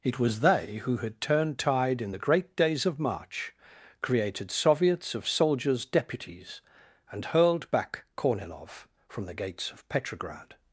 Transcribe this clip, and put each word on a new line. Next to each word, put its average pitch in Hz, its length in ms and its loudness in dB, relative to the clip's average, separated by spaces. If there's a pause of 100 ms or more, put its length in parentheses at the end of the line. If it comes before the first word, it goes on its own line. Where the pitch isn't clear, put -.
It 127 140 0
was 117 220 2
they 110 380 2
who 123 200 -2
had 110 240 -6
turned 151 380 0
tide 131 420 0
in 101 120 -4
the 95 80 -6
great 180 360 2
days 160 320 2
of 151 140 0
March, - 520 -4 (480)
created 104 500 0
Soviets 165 640 2
of 104 120 -6
Soldiers' 139 580 2
Deputies, - 760 -4 (500)
and 101 140 -8
hurled 170 460 2
back - 340 -2 (120)
Kornilov 87 680 -4 (220)
from 107 160 -6
the 87 100 -8
gates 95 380 -6
of - 160 -20
Petrograd. - 680 -6 (180)